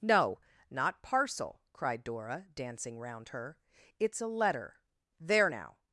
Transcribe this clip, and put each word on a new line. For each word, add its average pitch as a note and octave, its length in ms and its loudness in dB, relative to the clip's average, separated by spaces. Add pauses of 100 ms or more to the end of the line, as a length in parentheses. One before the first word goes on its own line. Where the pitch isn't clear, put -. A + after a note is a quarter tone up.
"No, F#3 380 4 (300)
not C3+ 340 -2
parcel," - 580 -2 (120)
cried B2 300 -2
Dora, A#2 520 -6
dancing A#2+ 420 -8
round A#2 320 -12
her. B2+ 300 -10 (400)
"It's A3 220 0
a A3+ 60 -4
letter. G3+ 540 0 (380)
There G3 300 4
now!" G#2 320 -6 (140)